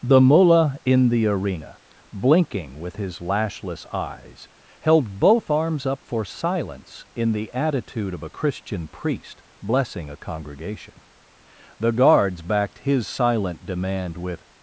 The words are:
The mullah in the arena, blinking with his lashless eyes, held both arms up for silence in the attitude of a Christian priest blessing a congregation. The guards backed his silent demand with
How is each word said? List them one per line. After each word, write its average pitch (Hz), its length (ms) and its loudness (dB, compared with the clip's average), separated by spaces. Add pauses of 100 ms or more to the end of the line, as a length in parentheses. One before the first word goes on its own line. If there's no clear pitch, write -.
The 131 180 6
mullah 160 600 6
in 131 260 4
the 113 180 2
arena, 95 500 -2 (340)
blinking 101 680 0
with 90 160 -8
his 95 260 -6
lashless 95 720 -4
eyes, 76 560 -8 (300)
held 131 400 0
both 208 320 2
arms 156 340 -2
up 135 180 -4
for 113 220 -4
silence 110 880 -6
in 113 200 0
the 107 200 -4
attitude 123 640 -2
of 80 80 -8
a 78 80 -10
Christian - 580 -4
priest - 560 -8 (180)
blessing 101 480 -2
a 76 60 -10
congregation. 80 840 -10 (800)
The 113 100 2
guards 113 500 4
backed 104 380 -2
his 135 300 -2
silent 110 560 0
demand 92 500 -4
with 87 300 -8 (180)